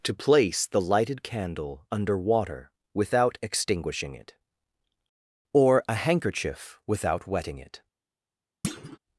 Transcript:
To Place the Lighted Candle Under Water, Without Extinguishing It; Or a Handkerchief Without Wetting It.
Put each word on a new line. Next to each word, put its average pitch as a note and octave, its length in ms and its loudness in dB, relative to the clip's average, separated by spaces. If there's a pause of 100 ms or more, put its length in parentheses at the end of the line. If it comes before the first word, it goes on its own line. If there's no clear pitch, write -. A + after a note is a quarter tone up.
To G#2+ 100 0
Place C3 520 4
the A2 140 0
Lighted G#2+ 420 0
Candle D#2+ 680 -8
Under G#2 280 0
Water, F#2 520 -2 (220)
Without B2 480 2
Extinguishing D#2 720 -4
It; - 220 -20 (1200)
Or C3 340 8
a A#2 60 -2
Handkerchief A2 880 -2
Without F2 420 -2
Wetting E2+ 300 -4
It. - 240 -18 (1400)